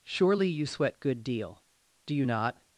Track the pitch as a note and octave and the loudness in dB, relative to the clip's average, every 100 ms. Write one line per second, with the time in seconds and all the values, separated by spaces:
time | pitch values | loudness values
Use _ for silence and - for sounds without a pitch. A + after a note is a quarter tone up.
0 | - - F#3 G3+ F#3+ D3+ D3 - C#3+ - | -8 2 4 4 2 0 -4 0 0 0
1 | C#3+ B2 A2+ A#2 F#2 F2 _ _ _ _ | -2 -2 -4 -4 -6 -12 _ _ _ _
2 | - D3 B2+ A2+ A2+ - _ | -4 0 0 2 -2 -4 _